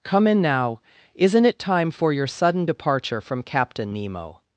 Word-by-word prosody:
Come 195 +2 +3
in 210 -2 +4
now, 125 -8 0 0.3
isn't 200 +6 +5
it 240 - +3
time 175 -4 0
for 160 +1 0
your 140 -1 -2
sudden 175 +5 0
departure 135 -8 -2
from 125 +2 -7
Captain 115 -6 -3
Nemo?" 95 -6 -10
145 Hz, 170 wpm, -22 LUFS, 120-180 Hz, 0.3 s, isn't